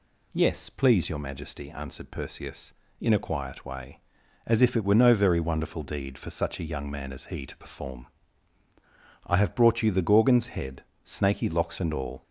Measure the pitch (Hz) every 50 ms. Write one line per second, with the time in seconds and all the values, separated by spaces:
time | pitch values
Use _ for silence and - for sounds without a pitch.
0 | _ _ _ _ _ _ - 165 175 107 85 - - - _ - 135 131 117 92
1 | 78 - 80 73 71 67 69 67 69 - - - 71 71 - - 76 73 - -
2 | 69 - - 76 73 67 - - 73 69 65 - - - _ _ _ _ _ _
3 | - 127 110 101 - - 82 71 67 67 67 - - 67 67 65 64 67 - _
4 | _ _ _ _ _ _ _ _ _ - 113 110 127 120 - 117 95 98 101 113
5 | 123 123 120 98 101 92 87 85 82 82 80 78 78 - - 82 73 - 78 73
6 | 67 67 67 - - 85 - - 95 - - - 87 78 82 71 71 71 71 71
7 | 69 67 67 64 - - 90 76 67 67 - _ - - - - 78 67 65 64
8 | 62 _ _ _ _ _ _ _ _ _ _ _ _ _ _ _ _ _ _ _
9 | _ - - _ _ - 87 92 104 - - - 120 117 110 - - 110 90 92
10 | 85 98 101 110 110 131 123 120 120 - - 92 69 67 65 65 - _ _ _
11 | _ - - - 104 98 101 - 117 98 80 85 82 - - - 92 80 76 71
12 | 65 62 65 65 _ _